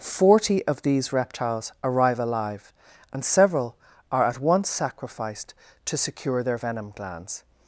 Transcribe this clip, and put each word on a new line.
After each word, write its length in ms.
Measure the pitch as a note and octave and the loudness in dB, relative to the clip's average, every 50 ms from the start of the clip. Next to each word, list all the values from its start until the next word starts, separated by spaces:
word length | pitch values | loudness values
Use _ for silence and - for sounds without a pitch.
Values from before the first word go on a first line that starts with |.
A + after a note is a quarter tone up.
Forty 640 | - - - - F#3 F#3+ G#3 A3 - - G3+ F#3 - | -10 -10 0 4 6 8 8 6 6 2 0 0 0
of 140 | - D3 - | -2 -4 0
these 320 | - C#3+ C#3 C3+ C3 - C3+ | 0 0 0 0 0 0 -2
reptiles 600 | C3 B2 - - - B2+ A#2 A#2 A2+ A2+ - - _ - | -2 -2 -2 -6 -6 -4 -4 -4 -4 -6 -10 -12 _ -4
arrive 340 | C3 B2+ B2+ B2+ B2+ A#2+ | 0 2 4 4 4 2
alive, 560 | A#2 A#2+ A#2 A#2 A2+ G#2+ G#2+ G#2 G2 _ - _ _ _ - - - - _ - | 0 -2 -2 -2 -2 -2 -4 -6 -10 _ -20 _ _ _ -20 -20 -20 -18 _ -10
and 100 | C3+ C3 | -8 -4
several 540 | - - F#3+ G3 G3 F3 C#3+ B2 A#2 - _ _ _ _ _ _ _ | 0 6 6 6 6 4 -2 -2 -4 -10 _ _ _ _ _ _ _
are 140 | B2+ C3 A#2 | 2 2 2
at 140 | A#2 A#2+ B2+ | 2 2 0
once 280 | C3+ D#3 F3 G3 G3 | 2 2 2 2 2
sacrificed 880 | - - - E3 C3 - - - A#2+ - - A2+ G#2+ G#2 - - - - _ _ - _ _ _ | -2 -4 -4 -4 -4 -4 -8 -14 -14 -10 -8 -8 -8 -8 -10 -16 -18 -20 _ _ -20 _ _ _
to 100 | - - | -6 -4
secure 460 | C#3 - - - - - C#3+ B2+ B2 | -4 -4 -6 -8 -6 -4 -2 -2 0
their 160 | A#2+ B2+ A#2+ | 0 -2 -4
venom 360 | A2+ - A#2+ A#2 A2+ G#2 G#2 G2+ | -2 -4 -6 -6 -6 -10 -10 -12
glands. 480 | G#2+ G2+ F#2+ F2 E2 F2+ G2 - - _ _ _ _ _ | -12 -10 -10 -10 -12 -12 -12 -14 -14 _ _ _ _ _